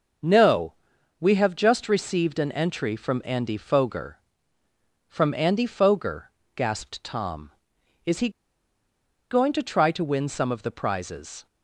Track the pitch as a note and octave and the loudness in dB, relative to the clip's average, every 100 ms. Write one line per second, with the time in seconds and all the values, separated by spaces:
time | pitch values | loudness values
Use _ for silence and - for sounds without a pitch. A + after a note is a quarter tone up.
0 | _ _ D3+ G#3 G3+ G2 E2 _ _ _ | _ _ 2 6 6 4 -2 _ _ _
1 | _ _ F3 G3+ G3+ E3+ G#3+ A#3+ - G3+ | _ _ 2 4 2 2 2 2 0 -2
2 | - F3+ E3 D3 D3 - E3+ - A#2 A2 | 0 0 0 0 -4 -2 -4 -2 -4 -4
3 | - B2+ - B2+ A2+ G#2+ - C#3 B2+ E2+ | -4 -4 -2 -4 -2 -6 0 0 0 -6
4 | C2+ - _ _ _ _ _ _ _ _ | -12 -18 _ _ _ _ _ _ _ _
5 | _ - D3+ C3+ D#3+ G3+ A#3+ - G3 G#3 | _ -2 -2 0 0 0 -2 2 2 2
6 | F#2 D#2 - _ _ - A#2 G#2+ - - | -2 -8 -14 _ _ -4 -4 -4 -10 -16
7 | - A#2+ F#2+ D#2 D2+ _ _ _ _ _ | -10 -6 -6 -8 -14 _ _ _ _ _
8 | - E3+ A#3+ - _ _ _ _ _ _ | -4 -2 -4 -6 _ _ _ _ _ _
9 | _ _ _ B3 C4+ D4+ C4+ G3 D#3+ E3 | _ _ _ 2 2 0 -2 2 2 2
10 | D#3 C#3 C#3 - B2+ A#2 A#2 - A2+ G2 | -2 -2 -2 -2 -2 -2 -6 -4 -4 -4
11 | F2+ E2+ D#2 - - _ | -6 -12 -12 -20 -20 _